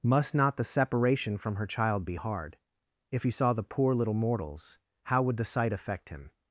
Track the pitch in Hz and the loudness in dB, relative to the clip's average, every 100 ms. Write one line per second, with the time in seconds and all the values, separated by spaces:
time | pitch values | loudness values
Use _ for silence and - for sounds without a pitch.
0 | 120 135 139 147 139 - 123 - 131 123 | 4 4 2 2 2 0 -2 0 2 4
1 | 123 135 - 104 113 101 107 - 110 101 | 4 2 0 -4 -4 -4 -4 0 0 0
2 | 90 87 110 101 78 - _ _ _ _ | -2 -6 -6 -6 -8 -16 _ _ _ _
3 | _ 127 127 - 127 110 104 - 131 123 | _ -2 -2 2 2 0 -2 0 2 2
4 | 110 107 113 117 76 76 - - _ _ | 0 0 0 0 -4 -10 -16 -20 _ _
5 | - 127 127 113 113 127 117 101 - 98 | -2 2 2 0 -2 0 0 -2 -6 -8
6 | - 76 67 _ _ | -8 -14 -14 _ _